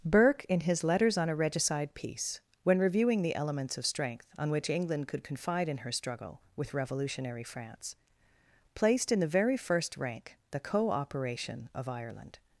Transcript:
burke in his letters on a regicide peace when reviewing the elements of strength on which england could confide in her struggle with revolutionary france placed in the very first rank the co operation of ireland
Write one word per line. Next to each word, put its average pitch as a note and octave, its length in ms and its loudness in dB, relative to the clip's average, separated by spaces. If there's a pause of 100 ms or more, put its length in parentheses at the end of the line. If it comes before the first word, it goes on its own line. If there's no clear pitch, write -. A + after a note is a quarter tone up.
burke A3+ 460 6
in F3+ 120 4
his E3 220 2
letters G3 320 4
on E3 140 2
a D#3 60 -2
regicide D3+ 580 0
peace - 480 -8 (220)
when F#3 160 6
reviewing G#3 420 4
the E3 140 -2
elements C#3+ 420 -4
of B2+ 80 -8
strength - 500 -4
on D3+ 140 -2
which D3+ 200 0
england D#3+ 380 -2
could C#3 160 -6
confide E3+ 460 -2
in C#3 100 -4
her A#2+ 120 -8
struggle A#2 500 -8 (140)
with - 180 -6
revolutionary C3 680 -4
france A2+ 520 -12 (800)
placed A#3 380 4
in G#3+ 80 4
the E3+ 80 4
very G#3 300 2
first - 400 -2
rank A#2+ 400 -8 (120)
the C#3+ 100 -6
co G#3+ 300 0
operation B2 840 -4
of C3 120 -6
ireland A#2 520 -10 (200)